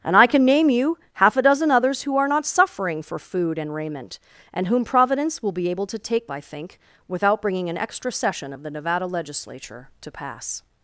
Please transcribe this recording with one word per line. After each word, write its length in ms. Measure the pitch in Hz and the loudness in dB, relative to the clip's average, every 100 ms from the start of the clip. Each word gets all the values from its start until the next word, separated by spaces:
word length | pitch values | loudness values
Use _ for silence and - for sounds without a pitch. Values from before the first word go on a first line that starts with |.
And 140 | - 190 | 6 6
I 100 | 240 | 8
can 180 | 285 | 6
name 240 | 254 285 320 | 6 6 4
you 280 | 240 277 330 _ | 4 0 -2 _
half 240 | - 196 254 | 2 4 6
a 40 | |
dozen 280 | 254 277 311 | 4 4 4
others 340 | 254 254 277 | 4 2 -2
who 140 | 285 269 | -2 0
are 100 | 277 | 0
not 180 | 294 | 0
suffering 580 | 285 - 370 - 185 160 | 0 2 2 0 -4 -4
for 160 | - 156 | -8 -12
food 380 | - 185 170 160 | -6 -2 -2 -2
and 160 | 151 | -6
raiment, 460 | 151 156 147 104 - _ _ _ | -6 -6 -8 -12 -18 _ _ _
and 140 | - 185 | -4 0
whom 160 | 247 | 0
Providence 600 | 233 254 254 269 311 - | 2 2 2 2 -2 -2
will 80 | 214 | -4
be 180 | 175 175 | -2 -4
able 160 | 180 196 | -4 -6
to 120 | 220 | -8
take 280 | - 226 233 | -4 -4 -4
I 100 | 147 | -12
think, 380 | - 147 165 _ _ _ - | -12 -14 -14 _ _ _ -10
without 340 | 180 202 214 | 0 2 2
bringing 280 | 208 185 175 | -2 -2 -4
an 80 | 170 | -4
extra 340 | 220 - 254 | -6 -6 -8
session 420 | - - - 139 | -4 -4 -4 -10
of 100 | 135 | -10
the 80 | 151 | -10
Nevada 360 | 147 156 175 180 | -8 -4 -4 -2
Legislature 840 | 180 147 143 - 127 - 117 127 _ | -6 -6 -12 -12 -16 -16 -18 -18 _
to 100 | 151 | -16
pass. 500 | - 139 117 - - _ _ | -12 -12 -10 -12 -12 _ _